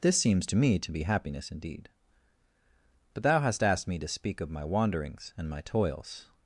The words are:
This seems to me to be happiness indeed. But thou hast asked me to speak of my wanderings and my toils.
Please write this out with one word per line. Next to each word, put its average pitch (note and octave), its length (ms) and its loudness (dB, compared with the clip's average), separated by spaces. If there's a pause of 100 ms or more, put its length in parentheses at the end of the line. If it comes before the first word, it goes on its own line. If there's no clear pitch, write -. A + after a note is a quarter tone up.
This F3+ 180 4
seems F#2+ 280 4
to - 80 -2
me A2+ 240 4
to - 120 -6
be D#2 120 -4
happiness D#2+ 480 -2
indeed. D#2+ 380 -10 (1200)
But A2 100 -8
thou D3+ 180 6
hast B2+ 200 0
asked G2 260 4
me F2 120 -2
to D#2 80 -6
speak - 340 -6
of D#2 80 -4
my D2+ 140 -6
wanderings F2 760 -2
and D#2+ 120 -6
my D2 120 -6
toils. - 680 -2 (140)